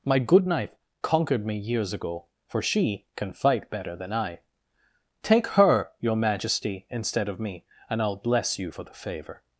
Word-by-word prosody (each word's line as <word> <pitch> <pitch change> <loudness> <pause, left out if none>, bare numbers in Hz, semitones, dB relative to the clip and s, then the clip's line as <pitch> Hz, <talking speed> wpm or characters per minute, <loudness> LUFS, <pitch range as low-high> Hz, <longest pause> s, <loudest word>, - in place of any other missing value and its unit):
My 135 -1 +4
good 180 +9 +6
knife 175 -3 -1 0.3
conquered 145 -9 +1
me 105 -1 -3
years 105 -2 -2
ago, 85 0 -6 0.2
for - - -2
she 100 -2 0
can - - -6
fight - - +2
better 85 - -6
than 95 +3 -9
I. 110 -7 -3 0.8
Take 225 +2 +5
her, 200 -1 +6
Your 115 -1 0
Majesty, 105 -2 -1
instead 110 -3 -2
of 100 +1 -6
me, 100 -5 -7 0.2
and 110 0 -1
I'll 105 -2 0
bless 120 +4 0
you 90 -4 -6
for 80 - -10
the - - -22
favor." - - -9
110 Hz, 175 wpm, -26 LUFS, 100-125 Hz, 0.8 s, good